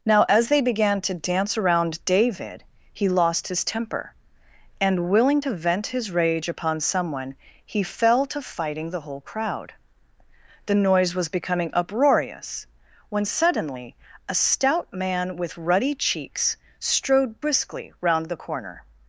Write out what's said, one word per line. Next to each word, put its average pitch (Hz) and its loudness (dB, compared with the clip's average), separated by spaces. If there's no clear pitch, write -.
Now 214 6
as 233 4
they 294 4
began 214 0
to 180 -4
dance 196 -2
around 170 2
David 180 0
he 196 0
lost 170 2
his - -4
temper 220 -6
and, 180 2
willing 262 4
to 269 -2
vent 170 -2
his 226 -4
rage 165 0
upon 160 -2
someone, 143 -4
he 208 -2
fell 240 2
to 285 -8
fighting 156 -6
the 170 -6
whole 139 -10
crowd. 175 -6
The 202 2
noise 185 4
was 175 -2
becoming 175 -2
uproarious 180 0
when 208 -2
suddenly 160 -2
a 180 -4
stout - 0
man 185 -2
with 175 -6
ruddy 196 2
cheeks - -4
strode 269 0
briskly 160 -4
round 165 2
the 160 -4
corner. 101 -8